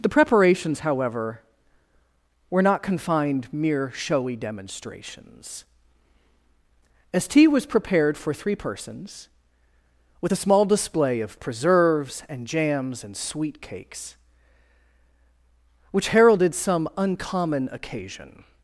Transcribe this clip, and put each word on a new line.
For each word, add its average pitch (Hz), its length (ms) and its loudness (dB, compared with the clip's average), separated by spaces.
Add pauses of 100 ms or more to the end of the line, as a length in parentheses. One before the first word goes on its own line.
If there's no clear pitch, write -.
The 214 80 2
preparations, 185 680 4
however, 120 600 -4 (1080)
were 185 140 2
not 196 180 2
confined 147 680 -2
mere 151 400 -2
showy 127 440 -4
demonstrations, - 1300 -14 (1500)
as 180 140 0
tea 302 200 8
was 285 200 2
prepared 156 500 2
for 151 160 -6
three 202 220 -4
persons, 120 720 -12 (920)
with 180 140 -2
a 190 60 0
small 196 260 4
display 160 560 0
of 107 220 -8
preserves 156 880 2
and 123 180 -10
jams 143 560 -2
and 101 140 -14
sweet 151 440 -8
cakes, - 540 -16 (1800)
which 196 180 -2
heralded 208 460 6
some 165 320 -2 (100)
uncommon 180 760 -2
occasion. 95 720 -14 (180)